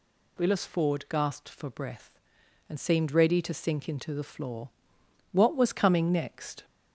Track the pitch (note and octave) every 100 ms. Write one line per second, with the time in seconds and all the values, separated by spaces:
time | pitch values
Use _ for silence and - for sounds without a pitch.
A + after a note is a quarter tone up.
0 | _ _ _ - F3+ G3 - - D3+ C#3+
1 | - D#3 D3 - - - C#3+ - C3 A#2
2 | - _ _ _ _ _ _ D3+ - E3
3 | D#3 D#3 E3 F3 - D3 - D3+ - D3
4 | - D3 C#3+ - C3+ A#2 A#2+ _ _ _
5 | _ _ _ F3+ A3+ D4 A#3+ - G3 F3
6 | E3 F3 C3 - - - - _ _